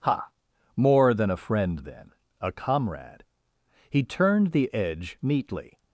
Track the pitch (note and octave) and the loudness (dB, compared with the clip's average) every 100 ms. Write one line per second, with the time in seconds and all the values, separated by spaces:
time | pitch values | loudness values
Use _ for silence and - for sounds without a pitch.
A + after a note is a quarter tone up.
0 | - - - _ _ _ _ - C3+ C3+ | 0 -2 -6 _ _ _ _ 0 4 6
1 | B2+ A2 G#2 F2+ - G#2+ F#2 D#2+ C2+ C#2+ | 4 4 0 -2 -2 0 0 -4 -10 -18
2 | - _ _ _ F#2 - - C#3 A#2 D2 | -20 _ _ _ -10 -6 -2 -2 -2 -8
3 | B1 - - _ _ _ _ _ _ C#3+ | -14 -20 -20 _ _ _ _ _ _ -2
4 | C3 - F#3+ G#3 G3 D#3 B2+ A2+ F2+ D#2+ | -2 0 2 4 2 0 -2 -2 -4 -4
5 | F2 - C3 C#3+ - F2 - _ _ | -10 -6 -2 -2 -2 -10 -10 _ _